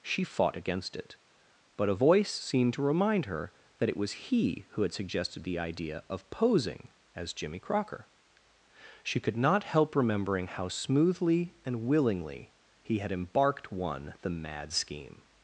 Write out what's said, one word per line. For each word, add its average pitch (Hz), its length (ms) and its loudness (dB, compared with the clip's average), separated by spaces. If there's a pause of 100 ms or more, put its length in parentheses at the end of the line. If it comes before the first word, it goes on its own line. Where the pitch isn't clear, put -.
She - 220 -2
fought - 340 2
against 87 380 -2
it, - 220 -10 (600)
but 101 120 2
a 101 60 4
voice 165 380 6
seemed 123 440 2
to 139 60 -4
remind 180 440 2
her 85 260 -6 (280)
that 113 100 2
it - 80 -4
was - 320 -4
he 190 400 2
who 107 140 -2
had 87 100 0
suggested 90 500 -4
the 85 160 -2
idea 82 500 -6
of 95 200 -8
posing 175 600 0 (240)
as 87 180 -8
Jimmy 80 260 -8
Crocker. - 480 -4 (960)
She - 160 -2
could 110 180 -2
not 165 260 4
help 156 320 2
remembering 101 520 2
how 92 220 -6
smoothly 170 960 2
and 120 160 -4
willingly 107 720 0 (280)
he 110 180 0
had 98 120 -4
embarked 135 600 0
one 78 480 -4
the 95 80 -4
mad 78 420 -6
scheme. 71 520 -8 (200)